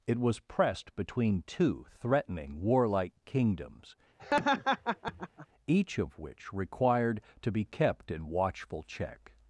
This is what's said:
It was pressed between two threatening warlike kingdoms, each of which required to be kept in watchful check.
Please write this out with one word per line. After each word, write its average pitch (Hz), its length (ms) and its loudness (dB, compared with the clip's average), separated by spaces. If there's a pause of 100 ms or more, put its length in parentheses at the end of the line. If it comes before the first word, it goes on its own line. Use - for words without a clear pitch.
It 117 120 2
was 120 200 2
pressed - 560 -2
between 107 520 0
two - 440 0
threatening 85 680 -2
warlike 104 520 2 (120)
kingdoms, - 720 -2 (1700)
each 185 300 2
of 82 200 -4
which 73 340 -14
required 117 720 0 (200)
to 117 100 -2
be 107 120 0
kept - 460 -2
in 80 180 -6
watchful 87 540 -2
check. - 540 -10 (140)